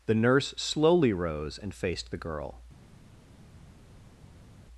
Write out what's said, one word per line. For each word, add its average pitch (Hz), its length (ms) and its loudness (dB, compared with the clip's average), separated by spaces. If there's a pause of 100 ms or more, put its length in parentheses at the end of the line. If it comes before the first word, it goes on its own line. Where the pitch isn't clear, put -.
The 110 80 2
nurse 123 420 2
slowly 156 560 4
rose 78 460 -4
and 98 160 -10
faced - 340 -6
the 90 80 -8
girl. 78 460 -10 (2250)